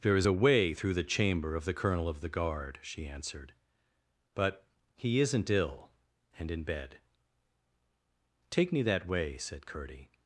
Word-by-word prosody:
'There 100 -3 +5
is 95 +1 +5
a 100 - +6
way 95 - +6
through 95 +4 -2
the 90 - +1
chamber 85 -4 +1
of 80 -1 -4
the 95 - -1
colonel 90 -5 0
of 75 -3 -5
the 85 - -6
guard,' 75 -5 -4
she 80 - -9
answered, 70 -3 -10 0.8
'but 95 -1 -1 0.3
he 125 +2 +1
isn't 135 -8 +2
ill, 100 -2 0 0.5
and 80 0 -7
in 85 -1 -5
bed.' 75 -4 -7 1.5
'Take 175 +1 +3
me 145 -5 +3
that 100 -6 +1
way,' 85 -7 -2
said - - -8
Curdie. 65 0 -12
90 Hz, 165 wpm, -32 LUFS, 80-100 Hz, 1.5 s, a